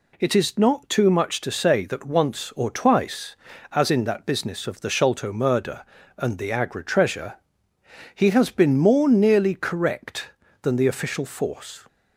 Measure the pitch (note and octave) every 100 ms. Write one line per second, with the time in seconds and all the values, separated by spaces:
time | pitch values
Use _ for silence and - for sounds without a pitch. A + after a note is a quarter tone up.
0 | _ _ F3 G#3 E3+ - A3 C#4+ _ -
1 | G3 F3 - - C3+ - F3 B2 F#2 C3+
2 | C3+ D#3+ D3 A2+ - - A#2 - B3+ G3+
3 | D#2+ - - - - - - D3 C#3+ C#3
4 | A2 G#2 - C3+ - F#2 - G2 A2 -
5 | C#3 A#2+ G#2+ G#2 C3+ A#2+ G2 - - -
6 | - - B2+ F#2 G2 A#2 A#2 F#2 - G3
7 | F3 - D#2+ - _ _ _ _ _ -
8 | - - G3 G#3+ A#3+ - D#3+ C3+ F3+ C4+
9 | D4 G#3+ G#3+ G#3 G3 F#3 - F3 E3 -
10 | - - - _ _ _ C#3 B2 C3 -
11 | C#3+ - C3+ - A#2 - - - _ _
12 | _